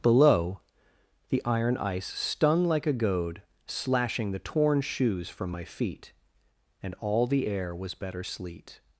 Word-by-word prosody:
Below 115 - +6 0.7
The - - +1
iron 120 +1 +2
ice 95 -2 -3
stung 160 +3 +2
like 160 -2 +1
a 150 - +4
goad, 90 -8 -1 0.2
Slashing 125 -4 0
the 95 - -4
torn 150 +2 +2
shoes 115 - -1
from 90 -1 -6
my 85 -1 -6
feet, - - -6 0.7
And 95 -2 -7
all 110 +3 +1
the 135 -2 +1
air 95 -4 -3
was 95 +1 -7
better 95 -3 -7
sleet. 90 -2 -9
105 Hz, 145 wpm, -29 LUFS, 90-130 Hz, 0.7 s, Below